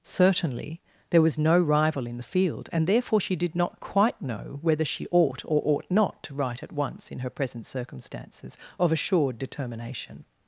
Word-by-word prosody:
Certainly, 170 -4 +1 0.3
there 170 -2 +7
was 160 -1 +3
no 160 +3 +5
rival 150 -5 +2
in 120 0 -7
the 120 - -8
field, 185 +3 -1
and 165 -1 +1
therefore 215 +1 +3
she 185 -1 -1
did 175 0 -3
not 175 0 -1
quite 205 +4 +2
know 135 +2 -7
whether 160 -1 +2
she - - -3
ought 175 -1 +3
or 150 -1 +2
ought 150 -1 +1
not 205 +2 +1
to 140 - -9
write 130 -3 -3
at - - -11
once 145 -2 -4
in - - -8
her 125 0 -4
present 120 -4 -5
circumstances 120 - -9 0.2
of 170 -2 +3
assured 150 - +1
determination. 120 -3 -7
155 Hz, 185 wpm, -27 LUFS, 130-175 Hz, 0.3 s, there